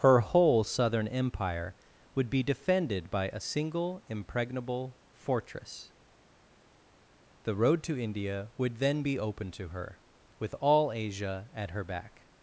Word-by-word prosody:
Her 130 -2 +10
whole 160 -4 +6
southern 115 -1 +2
empire 95 -8 -2 0.4
would 135 -2 +2
be 135 +3 +2
defended 140 - +1
by 95 -1 0
a 105 - -7
single 170 - -2
impregnable 125 +4 -4 0.2
fortress. - - -5 1.5
The 110 -3 -2
road 150 +10 +5
to 155 -5 -3
India 100 -3 -4
would 125 -2 -1
then 140 +4 +2
be 140 -2 0
open 105 -3 -4
to 90 -1 -9
her, 90 +1 -9 0.4
with 110 - -5
all 150 0 +6
Asia 100 -2 -5
at 105 -4 -6
her 100 +3 -5
back. 90 -3 -9
115 Hz, 135 wpm, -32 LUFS, 100-135 Hz, 1.5 s, Her